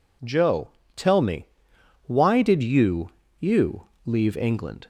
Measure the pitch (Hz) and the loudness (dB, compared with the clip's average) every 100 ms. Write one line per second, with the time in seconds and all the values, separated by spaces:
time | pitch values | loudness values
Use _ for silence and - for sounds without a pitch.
0 | _ _ 120 147 170 82 - _ _ - | _ _ -6 0 0 0 -6 _ _ -4
1 | 185 196 113 76 - _ _ _ _ _ | 0 2 2 -4 -12 _ _ _ _ _
2 | - 127 165 247 226 180 120 139 107 85 | -4 2 2 2 2 2 2 2 2 0
3 | 82 _ _ _ 170 226 98 - - _ | -6 _ _ _ -2 0 0 -4 -18 _
4 | - 113 107 - 117 110 80 50 | -4 0 0 0 -2 -2 -6 -12